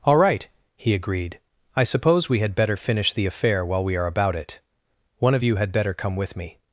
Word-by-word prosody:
"All 145 0 +6
right!" 195 +4 +4 0.3
he 115 -4 +1
agreed. 90 -2 -5 0.4
"I 130 - +4
suppose 160 +8 +3
we 125 -4 +1
had 105 -2 -2
better 110 0 +2
finish 105 +1 0
the 100 -3 -1
affair 95 +2 0
while 95 +1 -2
we 95 -1 -2
are 90 -1 -1
about 95 +2 0
it. 80 - -9 0.6
One 125 +2 +4
of 125 -2 0
you 115 -3 +2
had 105 -2 -2
better 105 -2 0
come 95 0 -5
with 100 -1 -5
me." 85 -2 -11
100 Hz, 225 wpm, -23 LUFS, 95-120 Hz, 0.6 s, All